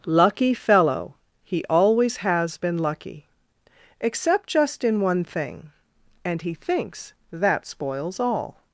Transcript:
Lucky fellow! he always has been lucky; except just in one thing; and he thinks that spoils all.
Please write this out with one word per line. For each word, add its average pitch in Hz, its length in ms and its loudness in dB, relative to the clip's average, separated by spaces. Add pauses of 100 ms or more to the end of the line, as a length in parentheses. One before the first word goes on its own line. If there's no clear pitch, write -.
Lucky 196 480 4
fellow! 160 600 2 (280)
he - 260 -4
always 226 480 4
has 170 400 -2
been 175 220 -4
lucky; 151 500 -6 (720)
except 320 480 -2
just 302 360 0
in 220 180 0
one 180 220 0
thing; 147 480 -8 (520)
and 170 180 -4
he 170 120 -6
thinks - 600 -6 (180)
that 170 340 0
spoils 143 540 -6
all. 233 440 -4 (100)